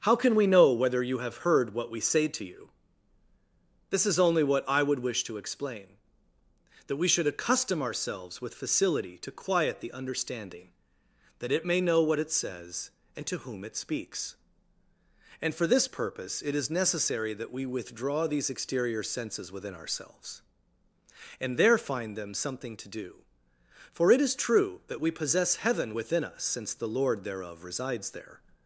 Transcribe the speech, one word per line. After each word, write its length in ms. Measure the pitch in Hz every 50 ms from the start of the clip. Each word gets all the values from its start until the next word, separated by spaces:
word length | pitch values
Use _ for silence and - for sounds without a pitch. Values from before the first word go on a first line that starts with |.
How 140 | - 208 233
can 180 | 226 - 254 220
we 140 | 214 208
know 260 | 190 185 185 165 143 123
whether 300 | 113 127 127 123 123 127
You 160 | 123 131 113
have 180 | 123 120 -
heard 380 | - - 175 165 139 123 110 101
what 160 | 117 113 -
we 80 | 113 113
say 280 | - - - 156 151
to 160 | 151 - - 104
You? 280 | 90 90 90 87 - _ _ _ _ _ _ _ _ _ _ _ _ _ _ _ _ _ _ _ _ _ _ _ _
This 160 | 185 190 -
is 100 | 214 165
only 260 | 175 180 170 170 165 151
what 240 | 139 139 135 -
I 140 | - 139 147
would 160 | 143 143 147
wish 260 | 131 123 123 113 - -
to 120 | - 110
explain; 600 | 104 98 - - - 143 135 120 104 95 92 101 _ _ _ _ _ _ _ _ _ _ _ _ _ _ _ _ - -
that 80 | - 139
we 120 | 143 170
should 200 | 180 - 175 160
accustom 560 | 147 139 - - - 254 254 - - 190 156 135
ourselves 580 | 120 107 - - 120 107 95 90 90 - -
with 140 | 127 117 -
facility 640 | - 131 120 - - 196 190 156 123 101 90 90
to 120 | - - 139
quiet 520 | - - - - 190 175 160 131 107 -
the 100 | - -
understanding, 760 | - 131 131 131 127 - - - 127 113 104 92 90 90 90 - _ _ _ _ _ _ _ _ _ _ _ _ _ _
that 120 | 123 120
it 140 | 139 160 160
may 160 | 175 175 180
know 200 | 185 175 165 165
what 160 | 160 156 156
it 140 | 143 - 147
says, 600 | - - - 104 92 87 87 87 87 - - - _ _ _ _ _
and 100 | 139 147
to 120 | - 185 147
whom 260 | - 135 110 95 98
it 100 | 110 -
speaks; 600 | - - - 160 131 90 _ - - - - - _ _ _ _ _ _ _ _ _ _ _ _ _ _ _ _ _ _ - - -
and 120 | - 160 -
for 140 | - 175
this 220 | 170 240 262 - -
purpose, 520 | - - 120 98 - - 92 90 - -
it 140 | - 147 143
is 140 | 147 131 123
necessary 640 | 160 175 190 175 - 151 - - 131 113 110 110 107
that 180 | 101 110 -
we 140 | 123 131 135
withdraw 600 | 127 123 127 - - 127 107 123 139 143 156 165
these 240 | 151 147 147 131 -
exterior 540 | 127 - - - 135 127 123 120 113 110 98
senses 480 | - - 127 117 107 - - 95 87
within 240 | 95 98 92 101 92
ourselves, 680 | 82 80 - - - - - - _ - - - - _ _ _ _ _ _ _ _ _ _ _ _ _ _ _ - - - - -
and 160 | 131 127 123
there 200 | 127 185 226 240
find 380 | 208 - - 135 123 117 110 104
them 180 | 107 104 101 107
something 440 | - - 147 131 127 - 120 113
to 100 | 101 -
do; 380 | 104 95 110 98 90 - - _ _ _ _ _ _ _ _ _ _ _ - - -
for 220 | _ - 170 180 240
it 80 | 269
is 120 | 294 247 -
true, 460 | - - - 233 202 135 98 92 - _
that 140 | - 160 -
we 100 | 151 165
possess 460 | 165 - 160 135 151 180 180 170 -
heaven 400 | - - 226 233 180 135 110 107
within 280 | 117 - - 160 170
us, 200 | 135 92 - - -
since 300 | - - 123 107 - -
the 120 | - 120
Lord 380 | 110 110 127 139 131 117 104 95
thereof 380 | 101 98 95 90 87 85 82
resides 480 | 87 90 87 - 127 135 127 113 113 -
there. 320 | - 90 - - 76 - _ _ _ _ _